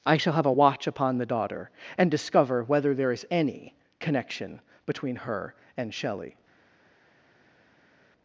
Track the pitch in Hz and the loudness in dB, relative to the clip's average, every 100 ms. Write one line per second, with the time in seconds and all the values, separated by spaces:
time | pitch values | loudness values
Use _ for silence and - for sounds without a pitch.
0 | 139 156 180 151 143 131 143 139 - - | 4 2 4 2 2 6 4 4 -8 -2
1 | 131 127 120 120 101 101 90 - - - | -2 0 -2 -2 -4 -6 -12 -18 -10 0
2 | 180 147 - 185 131 123 117 147 143 135 | 2 2 2 4 4 0 2 2 2 2
3 | 131 120 - 175 143 - - _ _ _ | 0 -2 -2 0 2 -2 -16 _ _ _
4 | 160 139 - - 92 - _ _ - 143 | -2 -2 -2 -10 -10 -12 _ _ -8 -6
5 | 139 123 123 101 82 - - - 113 - | -6 -6 -6 -6 -8 -14 -14 -8 -8 -6
6 | 131 98 - _ _ _ _ _ _ _ | -6 -6 -10 _ _ _ _ _ _ _
7 | _ _ _ _ _ _ _ _ _ _ | _ _ _ _ _ _ _ _ _ _
8 | _ _ | _ _